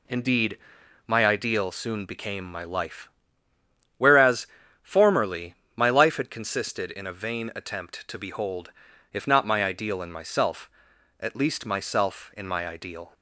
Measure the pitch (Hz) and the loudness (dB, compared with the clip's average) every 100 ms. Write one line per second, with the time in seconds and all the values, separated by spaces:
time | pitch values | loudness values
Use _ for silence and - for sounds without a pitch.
0 | _ 123 123 123 110 98 - - _ _ | _ -2 2 2 0 -4 -18 -20 _ _
1 | - 113 107 104 120 110 95 - 117 107 | -2 4 4 2 0 0 -2 -4 -4 -4
2 | 95 - 110 98 92 85 85 90 85 - | -6 -8 -8 -8 -8 -10 -6 -4 -4 -8
3 | - _ _ _ _ _ _ _ _ _ | -20 _ _ _ _ _ _ _ _ _
4 | 131 143 131 120 - - _ _ _ 190 | 8 10 8 4 -8 -20 _ _ _ 6
5 | 208 170 101 85 85 _ _ - 120 131 | 6 6 0 -4 -10 _ _ 2 4 6
6 | 160 147 123 117 107 131 113 - 90 - | 6 4 -8 -10 -6 -6 -6 -6 -8 -8
7 | 95 92 107 117 113 - - 101 87 - | -10 -8 -8 -6 -6 -10 -10 -10 -10 -16
8 | - 98 98 - 101 90 87 _ - _ | -14 -12 -10 -6 -4 -4 -10 _ -20 _
9 | _ 101 139 139 107 107 95 90 107 95 | _ -8 2 2 2 -2 -2 -4 -6 -6
10 | 87 82 82 - 104 - - _ _ _ | -6 -10 -6 -2 -2 -2 -18 _ _ _
11 | _ _ 110 123 139 - 113 98 - 113 | _ _ -8 -2 -2 -2 -6 -6 -2 0
12 | 98 - - - 95 87 85 82 92 82 | 0 -2 -18 -14 -6 -4 -4 -10 -12 -12
13 | 85 _ | -16 _